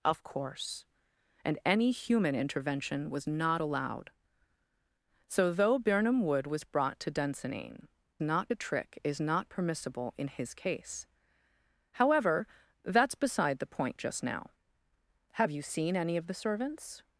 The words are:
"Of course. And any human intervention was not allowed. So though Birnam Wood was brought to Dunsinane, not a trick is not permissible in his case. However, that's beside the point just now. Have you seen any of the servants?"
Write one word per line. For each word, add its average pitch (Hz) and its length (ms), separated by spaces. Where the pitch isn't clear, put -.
"Of 156 200
course. - 600
And 156 220
any 226 260
human 208 440
intervention 139 720
was - 180
not 160 340
allowed. 135 520
So 180 240
though 208 260
Birnam 220 480
Wood 143 200
was 151 180
brought 135 360
to 156 120
Dunsinane, 135 760
not 156 280
a 233 60
trick - 460
is 143 180
not 160 280
permissible 147 680
in 143 120
his - 260
case. - 520
However, 240 540
that's 233 320
beside 156 440
the - 80
point - 320
just - 240
now. 120 280
Have 226 180
you 147 120
seen 165 340
any 170 200
of 170 100
the 185 80
servants?" 240 680